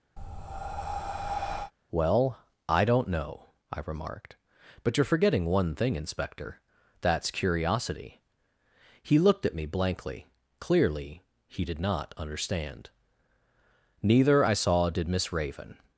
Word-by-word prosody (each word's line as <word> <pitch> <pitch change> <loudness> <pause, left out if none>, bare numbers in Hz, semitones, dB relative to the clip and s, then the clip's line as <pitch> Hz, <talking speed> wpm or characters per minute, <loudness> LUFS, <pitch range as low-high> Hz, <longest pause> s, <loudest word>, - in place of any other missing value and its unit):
"Well, 130 -3 +2 0.3
I 85 +6 +5
don't 120 -1 +3
know," 80 -5 -5 0.2
I - - -5
remarked. 80 0 -10 0.5
"But 120 -1 +1
you're 145 - +5
forgetting 165 - +3
one 85 -2 +1
thing, - - 0
inspector. - - -8 0.4
That's - - +1
curiosity!" 85 -3 -2 0.8
He 150 - +5
looked 200 +3 +5
at - - -3
me 80 -1 -5
blankly 95 +3 -4 0.3
clearly, 75 -1 +1 0.2
he - - -5
did 85 -2 -6
not 100 +2 -2
understand. 75 0 -5 1.1
Neither, 135 +6 +7
I 110 - +3
saw, 85 -3 +3
did 85 0 -3
Miss 90 0 0
Raven. 75 -5 -6
90 Hz, 115 wpm, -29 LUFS, 80-120 Hz, 1.1 s, Neither